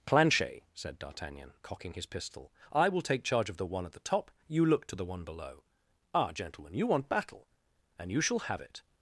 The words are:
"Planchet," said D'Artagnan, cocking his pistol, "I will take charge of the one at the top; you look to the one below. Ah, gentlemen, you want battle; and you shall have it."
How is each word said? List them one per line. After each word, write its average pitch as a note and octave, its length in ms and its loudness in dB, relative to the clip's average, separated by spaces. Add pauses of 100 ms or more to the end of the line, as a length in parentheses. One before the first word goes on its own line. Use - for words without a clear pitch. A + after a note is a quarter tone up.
"Planchet," C3+ 560 6 (120)
said D2+ 240 -10
D'Artagnan, C#2+ 540 -10 (100)
cocking F#2 300 -10
his F2+ 120 -8
pistol, - 460 -12 (200)
"I E3+ 160 4
will F#3 140 0
take C3 220 -2
charge A2+ 260 2
of F#2 60 -10
the F#2+ 100 -2
one F2+ 180 -4
at E2+ 100 -10
the - 60 -18
top; - 300 -2 (160)
you D#3 180 2
look D#3+ 220 4
to - 100 -10
the F#2+ 80 -4
one F2+ 200 -6
below. D#2+ 400 -10 (500)
Ah, C3+ 160 4
gentlemen, E2 440 -10
you E3 120 2
want C#3+ 220 2
battle; - 400 -2 (500)
and F2+ 140 -6
you C3 80 2
shall A#3 180 0
have - 220 -2
it." - 220 -16 (200)